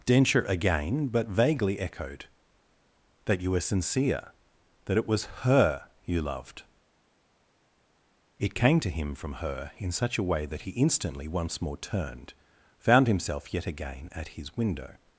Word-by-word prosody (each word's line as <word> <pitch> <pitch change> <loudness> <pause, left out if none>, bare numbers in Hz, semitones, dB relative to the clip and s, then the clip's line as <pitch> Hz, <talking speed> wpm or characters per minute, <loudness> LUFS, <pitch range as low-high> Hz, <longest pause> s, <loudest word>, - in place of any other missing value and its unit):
Densher 130 +1 +6
again 95 - +1
but 115 -2 0
vaguely 105 -2 +2
echoed. 95 -4 -7 1.0
"That 90 - +1
you 90 0 -1
were 90 -2 +1
sincere. 100 +8 0 0.5
That - - 0
it 110 - +2
was 110 -1 +1 0.2
HER 130 +1 +4
you 85 -2 -1
loved." 70 -3 -8 1.8
It 100 -1 -2
came 130 +7 +6
to 100 - -2
him 75 -4 -4
from 70 - -9
her - - -6
in 90 - -5
such 120 +6 0
a 110 - 0
way 80 -5 -1
that - - -8
he 95 - -8
instantly, 125 - +1
once 85 0 -3
more, - - -4
turned, - - -6 0.4
found 125 +2 +7
himself 85 -8 -1
yet - - -3
again 70 0 -8
at - - -10
his 75 - -11
window. 110 -8 -3
95 Hz, 150 wpm, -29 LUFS, 85-125 Hz, 1.8 s, found